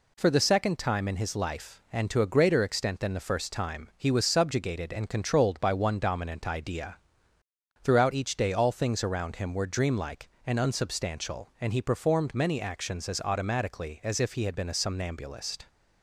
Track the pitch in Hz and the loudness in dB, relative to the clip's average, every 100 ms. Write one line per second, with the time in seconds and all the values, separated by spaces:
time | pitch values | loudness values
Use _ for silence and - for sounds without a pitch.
0 | _ - 175 143 - 196 208 160 - 104 | _ 2 4 4 4 4 4 0 0 0
1 | 98 95 107 104 87 76 - - _ 117 | 0 -2 -2 -2 -4 -4 -12 -20 _ -4
2 | 110 127 101 139 175 156 101 - 107 92 | 0 2 4 6 6 6 2 0 -2 -2
3 | 101 95 - 90 - - 87 78 78 _ | -2 -2 -2 -2 -2 -4 -4 -6 -12 _
4 | 139 127 - 165 165 127 92 85 82 110 | 0 2 2 2 2 0 -2 -6 -6 -4
5 | 107 113 98 156 110 92 101 95 107 104 | -2 -2 2 4 4 4 0 2 2 2
6 | 98 87 85 80 92 82 78 85 73 - | 0 0 -4 -6 -6 -6 -6 -6 -8 -14
7 | _ _ _ _ _ _ _ _ - 123 | _ _ _ _ _ _ _ _ 4 6
8 | 131 139 123 - 101 95 120 - 127 113 | 6 2 -4 0 0 4 2 2 0 0
9 | 98 90 85 - 92 90 95 117 139 117 | 0 -2 -4 -4 -4 -2 -2 0 2 0
10 | 76 76 - _ - 120 131 - - - | -2 -8 -18 _ -4 0 0 0 -4 -2
11 | 92 78 - 80 - _ 120 117 - 117 | -4 -4 -8 -8 -12 _ -2 -2 0 0
12 | 160 160 151 117 165 143 101 85 - 90 | 2 2 0 -2 -2 -2 -4 -6 -6 -6
13 | 92 92 - 98 98 123 104 - 80 76 | -4 -4 -2 -2 0 -2 -2 -6 -10 -6
14 | 92 90 123 - 104 87 87 85 101 92 | -4 -2 -2 -2 -4 -2 -4 -2 -2 -2
15 | 87 82 71 67 - - - _ _ _ | -4 -6 -10 -10 -10 -10 -14 _ _ _